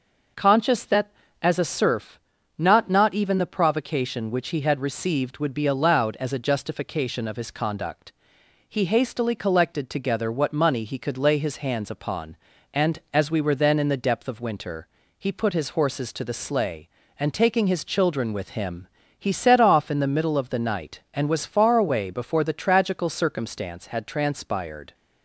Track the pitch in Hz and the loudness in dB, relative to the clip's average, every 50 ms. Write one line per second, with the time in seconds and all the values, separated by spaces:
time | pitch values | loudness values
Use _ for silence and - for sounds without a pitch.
0 | _ _ _ _ _ _ _ - - 196 208 233 - - 254 208 - _ 208 208 | _ _ _ _ _ _ _ 2 6 6 6 6 4 2 0 0 0 _ 0 0
1 | 208 _ _ _ _ _ _ _ - 175 175 180 170 - - - 226 170 123 107 | 0 _ _ _ _ _ _ _ 2 2 2 2 0 -2 0 0 2 2 2 0
2 | - - - _ _ _ _ _ _ _ _ - 156 180 208 226 220 - 185 196 | -4 -12 -20 _ _ _ _ _ _ _ _ 0 4 4 4 4 4 4 4 4
3 | 214 208 - 214 208 185 196 190 180 - - - 175 156 143 156 - - 160 139 | 4 4 2 -2 0 0 0 0 -2 -4 0 2 2 2 2 0 -6 -4 -2 -2
4 | 127 - - 123 113 110 113 127 - - - 156 135 151 147 135 131 143 - - | -2 -2 -4 -6 -6 -4 -4 -4 -4 -4 -4 -2 0 0 0 0 -2 -6 -6 -4
5 | - 190 165 135 131 123 - - 147 143 123 143 147 143 139 135 143 170 170 135 | -4 -2 0 0 -2 -4 -4 -6 -6 -4 -2 -2 0 0 0 2 2 4 4 4
6 | 113 110 107 - 131 120 135 127 120 143 139 135 - - - - 143 - - 160 | 2 0 -2 -6 -6 -4 -4 -4 0 0 -2 0 -2 -8 -8 -8 -10 -6 -4 -4
7 | 135 120 - - 113 110 107 123 117 - _ - 120 107 104 101 95 82 76 _ | -4 -4 -4 -6 -6 -6 -6 -6 -8 -10 _ -4 -4 -4 -2 -4 -6 -8 -8 _
8 | _ - _ _ _ _ _ _ _ _ _ _ _ _ - 214 196 160 208 233 | _ -20 _ _ _ _ _ _ _ _ _ _ _ _ -2 -2 0 2 2 2
9 | 262 - - - 233 233 240 _ - 202 180 180 170 - - 147 135 _ - 147 | 2 0 -2 -2 -2 -2 -2 _ 0 2 4 4 2 2 0 -6 -6 _ -8 -4
10 | 123 135 117 107 113 113 117 127 147 - - 151 160 165 135 117 110 104 135 123 | -2 -2 -2 0 -2 -4 0 0 -2 -2 0 0 2 2 2 0 -4 -6 -8 -6
11 | - 147 127 127 135 147 151 147 147 151 131 - - 135 123 113 104 - 110 _ | -6 -6 -4 2 2 2 2 2 -2 -4 -6 -4 -4 -4 -2 -2 -4 -6 -8 _
12 | - - 98 85 80 80 82 _ _ _ _ _ _ _ - 143 151 160 160 - | -4 -4 -4 -4 -6 -10 -14 _ _ _ _ _ _ _ -2 0 0 0 -2 -4
13 | _ _ - 151 151 147 160 160 143 151 143 131 151 147 151 151 147 147 139 131 | _ _ 0 0 0 2 0 0 2 0 2 2 2 2 4 2 2 0 0 0
14 | - 127 117 - - - 117 110 120 117 107 95 - 92 82 80 80 _ _ _ | 0 0 0 0 -2 -10 -8 -6 -6 -6 -6 -6 -8 -8 -8 -10 -12 _ _ _
15 | _ _ _ _ - 196 190 - - 208 175 170 143 - - 165 151 135 - - | _ _ _ _ -6 -6 -4 0 -2 0 0 0 -2 -2 0 0 0 0 0 -4
16 | 127 - - - 127 113 117 - - - 143 131 113 95 85 78 78 _ _ _ | -8 -8 -6 -8 -6 -6 -6 -8 -8 -4 -2 0 0 -2 -4 -10 -14 _ _ _
17 | _ _ _ - 143 151 - - 226 233 - 233 208 185 185 160 - - - - | _ _ _ -4 -4 -4 0 2 0 2 2 2 0 2 0 -2 -4 -4 0 2
18 | 190 180 143 139 123 113 104 101 92 - - 117 101 92 87 87 92 _ _ _ | 2 2 2 -2 -4 -2 -4 -6 -8 -6 -6 -6 -4 -4 -6 -10 -14 _ _ _
19 | _ _ _ _ - 196 185 - - 247 247 247 233 202 170 151 - - 147 143 | _ _ _ _ -4 -4 -4 2 4 4 6 8 8 6 6 4 2 0 -2 0
20 | 139 139 139 156 160 160 151 143 127 123 - 117 117 117 104 92 78 - - - | 0 0 0 0 0 0 0 -2 -2 -2 -4 -4 -2 -2 -4 -4 -6 -12 -18 -20
21 | _ _ - 143 147 147 160 151 - - - 208 214 226 240 233 208 156 135 110 | _ _ -4 -4 -2 0 -2 -2 -4 -2 2 2 4 4 4 2 2 2 0 -2
22 | 98 92 90 120 120 - - 160 156 160 151 - - 196 185 190 185 - 185 - | -2 -4 -6 -8 -6 -2 -2 0 0 0 -4 -4 0 4 4 4 4 2 -4 -4
23 | 180 165 - - 170 151 _ - 117 - - - 101 90 85 90 - - - 117 | -4 -4 -2 0 -2 -2 _ -4 -8 -8 -6 -8 -8 -8 -8 -12 -12 -6 -6 -6
24 | 107 - - 147 147 147 143 - - _ 107 95 90 80 78 76 71 - _ _ | -6 -4 -4 -2 -2 -2 -2 -4 -6 _ -4 -4 -4 -6 -10 -12 -14 -18 _ _
25 | _ _ _ _ | _ _ _ _